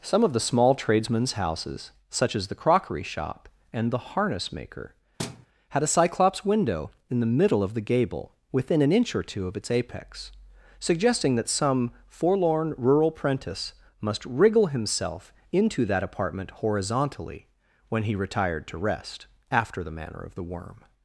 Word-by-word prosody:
Some 200 +4 +3
of 225 - +4
the - - +2
small 125 +3 +5
tradesmen's 115 0 +1
houses, 80 -7 -5 0.2
such - - 0
as 100 -4 -2
the - - -8
crockery - - +2
shop - - -8 0.2
and 115 +1 -1
the 125 -3 -5
harness - - -1
maker, - - -13 0.7
had 140 - 0
a 155 - +1
Cyclops 180 +4 +4
window 205 -1 +1 0.2
in 125 -2 0
the 115 -1 +1
middle 145 - +4
of 95 - -4
the 115 - -3
gable, 120 +2 -1 0.2
within 135 +4 +2
an 140 +3 +4
inch 230 +2 +3
or - - 0
two 95 -3 -7
of 90 - -10
its - - -8
apex, 120 - -4 0.5
suggesting 175 - +2
that 115 -1 -2
some 130 -1 +2 0.2
forlorn 160 -3 +1
rural 140 +6 +4
Prentice 140 -4 -4 0.3
must 105 0 -3
wriggle 215 - +6
himself 125 - -3 0.2
into 190 - +2
that 100 -2 0
apartment 95 -1 -5
horizontally, 110 +6 -3 0.4
when 115 -1 -1
he 110 +1 -2
retired 95 -6 -2
to - - -10
rest, - - -5 0.2
after - - 0
the 80 0 -10
manner 75 -1 -11
of - - -14
the 95 - -8
worm. 90 0 -12
125 Hz, 160 wpm, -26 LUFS, 105-160 Hz, 0.7 s, wriggle